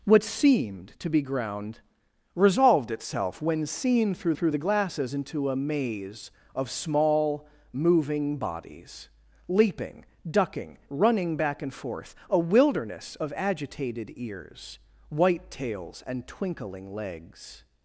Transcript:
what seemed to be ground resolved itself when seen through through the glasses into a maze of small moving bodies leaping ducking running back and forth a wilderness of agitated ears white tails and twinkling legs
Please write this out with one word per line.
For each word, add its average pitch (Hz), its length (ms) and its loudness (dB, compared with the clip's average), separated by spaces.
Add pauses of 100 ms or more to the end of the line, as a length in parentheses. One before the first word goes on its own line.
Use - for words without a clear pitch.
what 208 180 8
seemed 110 760 2
to 175 100 -4
be 156 120 4
ground 110 600 -4 (520)
resolved 190 560 4
itself 110 520 -4
when 156 260 0
seen 226 480 2
through 170 180 0
through 160 180 2
the 147 80 0
glasses 170 560 -2
into 139 360 -2
a 131 60 0
maze 123 760 -4 (240)
of 131 160 -4
small 151 760 0 (240)
moving 147 680 2
bodies 85 720 -8 (380)
leaping 185 580 0 (240)
ducking 135 500 0 (120)
running 175 460 2
back 143 260 -2
and 135 100 -6
forth - 420 -8 (140)
a 180 100 4
wilderness 170 800 2
of 147 160 -2
agitated 143 800 -4
ears - 640 -10 (300)
white 170 420 2
tails 101 560 -6
and 127 180 -6
twinkling 98 680 -8
legs 87 720 -10 (200)